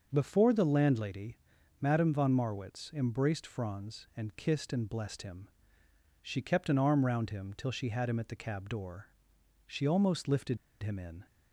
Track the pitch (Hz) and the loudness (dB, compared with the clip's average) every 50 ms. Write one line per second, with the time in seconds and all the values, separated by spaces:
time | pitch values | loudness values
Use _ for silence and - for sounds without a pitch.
0 | _ _ 135 147 135 - - 196 214 240 240 214 185 147 143 143 147 143 131 110 | _ _ -2 -2 -2 2 4 6 6 6 6 4 4 4 4 6 6 6 4 2
1 | 107 101 98 95 101 117 117 _ _ _ _ _ _ _ _ _ 139 139 151 160 | 0 -6 -8 -8 -10 -10 -12 _ _ _ _ _ _ _ _ _ 2 2 4 4
2 | 170 165 143 147 143 131 131 127 120 113 104 98 95 98 - - - - - 151 | 4 4 4 2 4 4 4 4 2 0 -2 -4 -8 -10 -12 -14 -16 -10 -4 -2
3 | 127 120 110 131 135 147 160 - - - - - 120 107 98 98 98 107 - - | -2 0 2 2 2 2 2 -2 -6 -10 -6 -4 -4 -4 -4 -6 -8 -12 -12 -14
4 | - _ _ - 110 107 - - - 160 156 143 - - - 123 113 101 - 113 | -20 _ _ -8 -8 -8 -8 -4 -2 -2 0 0 -2 -4 -4 -4 -2 -2 -4 -6
5 | 107 98 - - - 101 87 92 101 - _ _ _ _ _ _ _ _ _ _ | -6 -8 -10 -12 -12 -12 -12 -14 -16 -18 _ _ _ _ _ _ _ _ _ _
6 | _ _ _ _ _ - - 139 - - 175 180 - - 143 135 135 143 151 143 | _ _ _ _ _ -6 -6 -6 -2 0 -2 0 2 2 2 4 4 4 4 4
7 | 131 127 120 117 113 101 107 98 95 98 104 - - 131 117 - - 120 104 123 | 4 2 2 0 -2 -4 -4 -8 -8 -10 -10 -6 -6 -6 -4 -4 -4 -4 -2 -2
8 | 123 120 117 113 110 - 113 - - 113 104 98 95 101 123 107 95 90 87 87 | -2 0 -2 -2 -4 -6 -10 -10 -8 -8 -6 -6 -6 -6 -6 -6 -6 -8 -10 -14
9 | - _ _ _ _ _ _ _ _ _ _ _ _ _ - - 143 139 165 190 | -16 _ _ _ _ _ _ _ _ _ _ _ _ _ -4 -2 0 2 4 6
10 | 202 190 170 - - - 139 139 - - 123 - _ _ _ _ 107 107 104 95 | 4 4 4 0 2 0 0 0 2 -2 -4 -4 _ _ _ _ -6 -4 -4 -6
11 | 90 85 82 87 - _ _ _ _ _ | -8 -10 -12 -14 -16 _ _ _ _ _